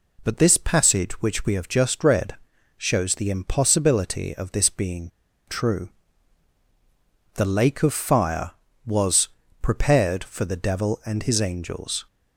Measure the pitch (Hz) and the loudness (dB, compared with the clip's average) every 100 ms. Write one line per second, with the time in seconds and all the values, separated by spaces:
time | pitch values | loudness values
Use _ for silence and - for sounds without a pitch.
0 | _ - - 113 170 - - 165 - 98 | _ -6 -6 4 4 4 2 2 2 2
1 | 90 - 110 - - 98 - 123 127 - | -2 -4 -4 -2 -2 -2 0 0 0 2
2 | 156 107 101 - - _ _ _ - 104 | 2 2 0 -12 -20 _ _ _ -2 0
3 | 92 - 101 95 95 - 135 165 151 117 | 0 -2 -2 -2 -2 0 2 2 4 2
4 | 90 - 92 - 92 104 - - 95 87 | 0 -6 -6 -8 -6 0 -2 -2 -6 -6
5 | 85 _ _ _ _ - 123 92 92 _ | -10 _ _ _ _ -4 -2 -2 -8 _
6 | _ _ _ _ _ _ _ _ _ _ | _ _ _ _ _ _ _ _ _ _
7 | _ _ _ - 98 98 131 - 151 - | _ _ _ -2 0 2 2 2 -2 0
8 | - 131 85 80 82 _ _ _ 117 104 | 0 2 2 -2 -8 _ _ _ -2 0
9 | 98 - - _ _ _ - 110 - 143 | 2 0 -2 _ _ _ -4 0 4 4
10 | 92 92 - - 90 92 104 95 107 113 | 2 -2 -8 -8 -6 -2 -2 0 -2 -4
11 | - 107 - 110 101 90 85 - - - | -4 -4 0 0 -2 -4 -8 -10 -8 -10
12 | - _ _ | -10 _ _